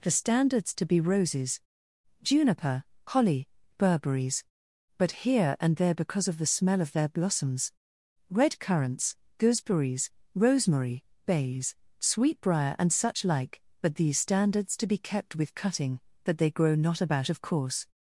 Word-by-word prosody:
The 180 - 0
standards 240 - +3
to 190 - -2
be 175 -1 +3
roses; 160 -7 0 0.6
juniper; 175 - +2 0.2
holly; 170 - +2 0.3
berberries 140 -8 +1 0.5
(but 185 +5 -1
here 205 - +3
and 165 0 +2
there, 175 +1 +2
because 185 +4 -2
of 165 -3 -3
the 155 - -2
smell 190 +5 +3
of 150 -3 -3
their 155 -2 +1
blossoms); 145 -6 -1 0.6
red 270 +11 +2
currants; 135 -9 -1 0.2
gooseberries; 175 - +1 0.3
rosemary; 175 - +3 0.2
bays; 130 -8 -1 0.2
sweetbriar; 190 - +1
and 175 -2 +3
such 230 +1 +1
like. 145 -8 -2 0.2
But 170 -4 -1
these 150 -4 +2
standards 200 0 +1
to 225 - -2
be 205 -1 0
kept 200 -4 -6
with 155 -2 -4
cutting, 145 -10 -3 0.3
that 175 -3 -1
they 160 -1 +3
grow 155 -1 +2
not 165 +3 +1
about 145 -7 0
of 170 - -3
course. 135 -6 -3
170 Hz, 145 wpm, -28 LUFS, 145-200 Hz, 0.6 s, standards